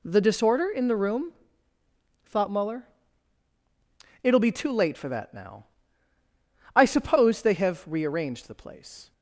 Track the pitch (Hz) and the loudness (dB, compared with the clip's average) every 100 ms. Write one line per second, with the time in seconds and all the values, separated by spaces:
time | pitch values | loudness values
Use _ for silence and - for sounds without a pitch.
0 | 165 196 208 208 220 254 370 339 247 220 | 2 2 2 2 0 0 -2 -2 -2 -2
1 | 196 233 339 _ _ _ _ _ _ _ | -2 -4 -8 _ _ _ _ _ _ _
2 | _ _ _ 214 196 202 208 240 - _ | _ _ _ -4 -2 -2 -4 -8 -16 _
3 | _ _ _ _ _ _ _ _ _ _ | _ _ _ _ _ _ _ _ _ _
4 | - _ 247 247 233 - 294 233 170 - | -20 _ 2 4 2 -2 -4 0 0 -2
5 | 139 120 - 104 92 101 - _ _ _ | -8 -8 -10 -16 -18 -20 -20 _ _ _
6 | _ _ _ _ _ _ - - 269 - | _ _ _ _ _ _ 0 4 4 2
7 | - 302 226 220 220 170 185 170 - 160 | 2 4 4 4 0 0 -2 -4 -6 -4
8 | 151 160 147 120 - - - - - - | -2 -4 -6 -8 -14 -18 -18 -20 -20 -20
9 | - _ | -20 _